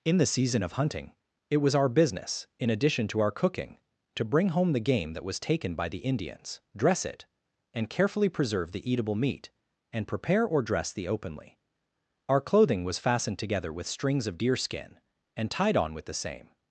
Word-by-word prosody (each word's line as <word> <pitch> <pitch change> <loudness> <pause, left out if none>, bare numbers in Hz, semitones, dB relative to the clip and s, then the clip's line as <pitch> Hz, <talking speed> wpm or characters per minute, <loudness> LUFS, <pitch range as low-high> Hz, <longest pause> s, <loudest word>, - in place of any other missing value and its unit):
In 165 +3 +4
the 150 - +6
season 125 -4 +2
of 90 - -4
hunting, 140 +6 -3 0.4
it 150 0 +4
was 145 0 +4
our 140 -1 +5
business, 160 +5 +1
in 120 -3 0
addition 120 0 +2
to 110 - -2
our 105 -1 +4
cooking, 180 - -2 0.4
to 115 - -1
bring 155 - +3
home 180 -1 +2
the 120 -1 -1
game 100 - +1
that - - -9
was 95 +1 -4
taken 155 - -1
by 85 +1 -3
the 95 - -8
Indians, 130 +2 -5 0.2
dress - - +3
it, - - -10 0.4
and 110 -1 -3
carefully 200 - +2
preserve 110 - -1
the 125 - -5
eatable 120 -4 0
meat, 115 +4 -2 0.4
and 110 -3 -4
prepare 195 - +1
or 155 - +2
dress 110 -2 -1
the - - -7
openly. - - -7 0.7
Our 135 +1 +4
clothing 205 - +5
was 90 -1 -2
fastened 120 -5 0
together - - -3
with - - -8
strings 140 -2 -1
of 100 -6 -6
deer 125 +3 +3
skin, - - -5 0.4
and 110 -1 -3
tied 200 +3 +2
on 80 - +1
with 80 - -11
the - - -9
same. - - -6
125 Hz, 200 wpm, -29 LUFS, 105-155 Hz, 0.7 s, the